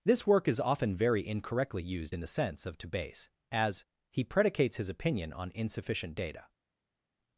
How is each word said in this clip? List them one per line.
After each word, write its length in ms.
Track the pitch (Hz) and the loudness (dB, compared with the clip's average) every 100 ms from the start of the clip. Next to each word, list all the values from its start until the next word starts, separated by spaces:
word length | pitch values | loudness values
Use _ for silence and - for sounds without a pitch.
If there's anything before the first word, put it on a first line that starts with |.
This 220 | 180 240 | 4 4
work 220 | - 202 160 | 6 6 6
is 120 | 117 | 2
often 360 | 123 143 113 | 0 2 0
very 300 | 92 117 110 | 2 4 2
incorrectly 580 | 101 107 - 120 135 95 | 0 -4 -2 -4 -2 -4
used 320 | 85 90 80 | -4 -4 -4
in 80 | 87 | -6
the 60 | 82 | -2
sense 380 | - 123 78 | -2 -2 -4
of 140 | 90 78 | -10 -10
to 80 | 87 | -6
base; 440 | 95 71 - - _ _ | -6 -6 -10 -14 _ _
as, 340 | 113 110 101 - _ _ | 0 0 0 -10 _ _
"He 100 | - | -4
predicates 540 | 120 - 214 - 127 - | 0 2 2 4 0 0
his 120 | 92 | -6
opinion 440 | 82 165 117 80 | -2 -2 0 -4
on 180 | 76 92 | -6 -8
insufficient 640 | 107 110 - - 110 87 | -4 -4 -4 -4 -4 -4
data." 320 | 80 85 - - _ _ _ _ _ _ _ _ | -6 -6 -8 -18 _ _ _ _ _ _ _ _